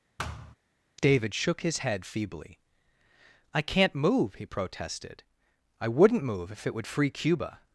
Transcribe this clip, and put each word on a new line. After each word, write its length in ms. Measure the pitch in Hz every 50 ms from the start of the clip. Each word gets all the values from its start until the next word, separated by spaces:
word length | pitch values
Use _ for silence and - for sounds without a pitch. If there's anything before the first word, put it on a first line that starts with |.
| _ _ _ - - - - - - - - _ _ _ _ _ _ _ _ -
David 320 | - 143 139 131 107 107 -
shook 280 | - - 170 170 -
his 160 | - 170 147
head 280 | - - 127 107 95 90
feebly. 540 | - - 110 107 95 - 78 - - 92 _ _ _ _ _ _ _ _ _ _ _ _ _ - - _ _ _ _ -
"I 80 | 151
can't 320 | 151 - - 185 190 185 -
move!" 400 | 143 139 180 254 254 151 101 -
he 120 | - 107
protested. 760 | - - 101 95 87 - - 85 80 - - - - - - _ _ _ _ _ _ _ _ _ _ _ _
"I 100 | 113 117
wouldn't 360 | 117 135 180 226 240 214 139
move 280 | 127 104 90 87 92
if 140 | 107 - -
it 80 | 135 113
would 140 | 113 110
free 220 | - - 147 147 139
Cuba." 500 | - - - 147 170 139 90 78 - - _ _